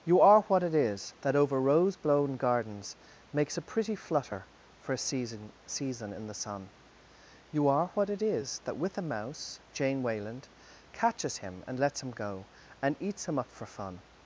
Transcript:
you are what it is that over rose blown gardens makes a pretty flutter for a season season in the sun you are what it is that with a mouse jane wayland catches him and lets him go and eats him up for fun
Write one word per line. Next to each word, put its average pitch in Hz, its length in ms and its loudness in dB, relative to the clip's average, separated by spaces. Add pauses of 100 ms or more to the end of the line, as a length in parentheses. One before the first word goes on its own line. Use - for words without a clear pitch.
you 170 160 6
are 202 220 10
what 185 220 2
it 170 100 0
is 113 480 2
that 139 140 2
over 139 260 4
rose 165 340 4
blown 143 380 2
gardens 117 640 -2 (360)
makes 147 240 -2
a - 120 -6
pretty 220 260 -2
flutter 131 560 -4 (300)
for - 140 -4
a 123 100 -4
season 113 500 -6 (140)
season 120 440 -6
in 98 140 -8
the 107 80 -8
sun 98 380 -8 (800)
you 147 160 2
are 147 220 2
what 202 200 0
it 202 140 -4
is 139 400 -2
that - 140 -6
with 170 200 -4
a 196 60 -4
mouse 123 580 -6 (100)
jane 135 300 -2
wayland 113 480 -4 (420)
catches - 460 -2
him 92 300 -10
and 127 100 -8
lets 139 240 0
him 131 80 -8
go 101 380 -8 (340)
and 139 180 0
eats 196 300 -6
him 151 80 -2
up 123 140 -4
for - 160 -14
fun 92 340 -10 (240)